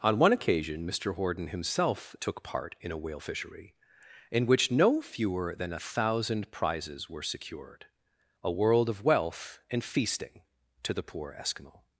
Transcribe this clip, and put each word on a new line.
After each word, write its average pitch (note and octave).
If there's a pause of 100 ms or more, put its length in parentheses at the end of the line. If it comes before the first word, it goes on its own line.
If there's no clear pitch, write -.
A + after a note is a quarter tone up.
On G#2+
one F3
occasion D#2+
Mister F2
Horden F2+
himself G#2
took -
part -
in F2+
a D#2+
whale D#2
fishery - (560)
in A#2+
which B2+
no G#3+
fewer F#2
than F2
a D#2
thousand A2+
prizes D#2
were D#2
secured, - (580)
a F#2
world A2+
of G2+
wealth G#2 (100)
and A#2+
feasting - (400)
to -
the F#2+
poor D2
Eskimo. - (160)